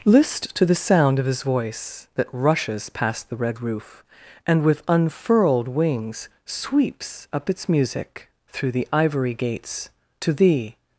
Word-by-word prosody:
List 255 +8 +5
to 185 - +5
the 180 0 +4
sound 155 -9 +4
of 135 - -1
his 130 +1 -1
voice 125 -5 -4
that - - -2
rushes 125 -6 0
past 110 +1 -4
the 120 - -6
red 115 0 -4
roof, 110 -3 -7 0.4
and 165 -1 +4
with 150 -1 +2
unfurled 170 - +3
wings, 130 -6 -2 0.2
sweeps 280 -2 -2
up 145 +2 -5
its 190 - -3
music 145 -9 -1 0.2
through 130 -2 -4
the 125 -1 -2
ivory 145 -5 +2
gates 120 -1 -5 0.3
to 165 - 0
thee 140 - +3
135 Hz, 150 wpm, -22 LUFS, 120-165 Hz, 0.4 s, List